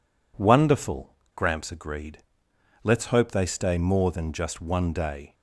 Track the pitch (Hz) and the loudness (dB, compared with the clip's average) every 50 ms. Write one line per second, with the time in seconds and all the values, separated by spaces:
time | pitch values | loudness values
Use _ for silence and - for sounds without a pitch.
0 | _ _ _ _ _ _ _ - 101 101 117 139 156 147 147 - - - 76 67 | _ _ _ _ _ _ _ 0 4 6 6 6 6 4 4 2 0 -8 -8 -8
1 | 67 _ _ _ _ _ _ - 95 87 80 78 76 - 85 80 - 78 73 76 | -10 _ _ _ _ _ _ -2 0 0 0 -2 -6 -10 -14 -12 -10 -8 -8 -8
2 | 76 76 78 - _ _ _ _ _ _ _ _ _ _ _ _ _ 104 117 117 | -10 -12 -16 -18 _ _ _ _ _ _ _ _ _ _ _ _ _ 0 0 0
3 | - - 120 120 117 - - 98 92 85 - - - 92 87 85 85 92 95 98 | 0 2 2 2 2 2 0 -2 -2 -2 -4 -4 -2 0 0 0 2 2 2 2
4 | 92 90 82 - 80 80 76 - 85 78 - - - 82 90 90 90 85 78 90 | 2 0 0 -4 -6 -6 -6 -6 -8 -8 -8 -12 -6 -4 -2 0 0 -2 -2 -4
5 | 80 76 71 71 71 - _ _ | -4 -6 -6 -10 -14 -18 _ _